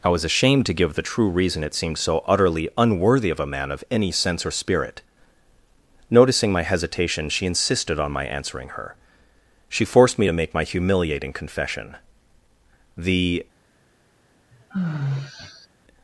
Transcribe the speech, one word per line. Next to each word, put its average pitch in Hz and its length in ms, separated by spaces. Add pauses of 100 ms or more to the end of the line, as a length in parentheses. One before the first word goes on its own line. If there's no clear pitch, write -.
I 92 60
was 85 160
ashamed 127 400
to 95 80
give 82 220
the 80 80
true 110 260
reason 87 340
it 76 120
seemed 80 220
so 80 300
utterly 87 500
unworthy 113 520
of 76 100
a 73 60
man 69 260
of 71 200
any 107 200
sense 87 340
or 80 60
spirit. - 500 (1080)
Noticing 120 420
my 90 120
hesitation, 82 680
she - 160
insisted 87 540
on 73 120
my 69 140
answering 64 440
her; - 260 (760)
she - 160
forced 123 320
me 101 100
to 87 80
make 82 220
my 80 80
humiliating 87 720
confession. - 640 (1000)
"The 90 460 (2500)